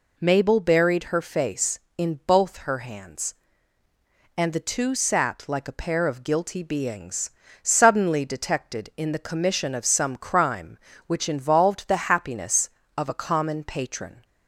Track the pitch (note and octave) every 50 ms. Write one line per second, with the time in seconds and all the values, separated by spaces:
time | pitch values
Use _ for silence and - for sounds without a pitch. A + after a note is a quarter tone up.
0 | _ _ _ _ E3+ F3 F#3 G3 G3 G3+ A3 A3+ E3+ E3+ E3 E3 E3+ F3 F3 F3
1 | - - - E3+ E3 - - E3 C#3 A2+ F#2 - - - - - _ _ _ -
2 | F3 E3+ D#3+ C#3 _ - F#3 F#3+ G3 F3 - - - D3 C3+ B2+ A#2+ B2+ A2 G2+
3 | F#2+ F2+ D#2 - - - - _ _ _ _ _ _ _ _ _ _ _ _ _
4 | _ _ _ _ _ _ _ - E3+ E3 D#3 D#3+ - - - - B3 C4 C4 -
5 | - - G#3+ F3 C3+ A#2+ - - - - C#3+ C#3 - - - - - F3 D#3+ E3
6 | F3 D#3 B2 B2+ B2 D3+ D3+ D#3+ F3 - - F#3 E3+ D#3 D3+ D3 C3+ B2 A2 G2+
7 | E2+ F#2 - - - - _ _ _ - - _ _ - - - A#3+ A3+ G#3 G#3+
8 | G3 F3 D#3+ D3 C#3 C3 C3+ - - - E3+ D3 _ _ - A2+ - - _ -
9 | D#3 D#3 D3+ D#3 _ - E3+ D#3+ E3+ F#3 F#3+ - - C#3 C3 B2 - - - -
10 | D3+ C#3 B2+ - - - - F3+ E3 C#3 A#2 F#2+ D#2+ - A2+ - _ - - -
11 | _ - E3+ E3 - - D3+ C#3+ C3 D3 D#3 E3 F3+ G3 G3+ - - - G3 F3
12 | - - F3+ E3+ - D3+ B2 G#2 E2+ - - - - - _ _ _ _ _ -
13 | D3+ C#3 - - - - E3+ D#3 D#3 D#3 D3+ D#3 D3 - - D3+ C3 - - -
14 | - E2+ - - _ _ _ _ _